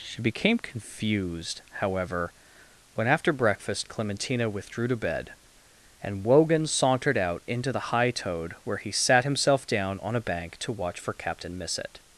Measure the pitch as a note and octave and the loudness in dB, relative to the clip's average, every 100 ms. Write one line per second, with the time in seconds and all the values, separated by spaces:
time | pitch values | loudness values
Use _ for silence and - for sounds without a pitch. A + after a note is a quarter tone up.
0 | - - A#2 - G3 A#3 - A2+ - - | -12 -2 -2 2 2 2 -2 -10 -12 -4
1 | A2 G#2+ F2+ E2+ D#2+ - - - G2+ F#2+ | 0 2 0 -4 -8 -10 -12 -4 -2 0
2 | F2+ F2 F2 - - - - - - - | -2 -2 -4 -8 -20 -20 -20 -20 -8 -2
3 | A2+ D#3 - C#3 A2+ G2 - G2+ - - | 2 4 2 4 2 2 -2 -6 -6 -4
4 | G#2+ G2+ - B2+ A2+ G2+ - - A#2+ A#2+ | -4 -4 -2 0 0 -2 -8 -4 -2 0
5 | F#2 C#2 B1+ - - - - - - - | 0 -2 -6 -16 -20 -20 -20 -20 -20 -10
6 | - G2 G#2+ C#3 D#3+ D#3+ D#3 - C3+ B2+ | -6 -2 6 6 8 2 2 2 2 4
7 | C#3+ A2+ F2+ F2 - A#2+ C3 A2 - A#2+ | 2 2 0 -2 -4 -4 -2 -4 0 2
8 | B2 - G2 E2 E2 - - G2+ G#2 - | 2 0 -4 -4 -6 -8 -6 -6 -4 -2
9 | - B2+ C3 C3+ - C#3 - A2 F#2+ G2 | 6 6 6 2 4 2 2 0 0 -2
10 | G2 A#2+ A2+ E2+ E2+ - - G#2 F2 - | -2 -2 -2 -4 -6 -8 -8 -4 -4 -4
11 | - - - E2+ F2 F2+ E2 - - - | -8 -6 -6 -6 -8 -8 -6 -6 -8 -14
12 | - | -20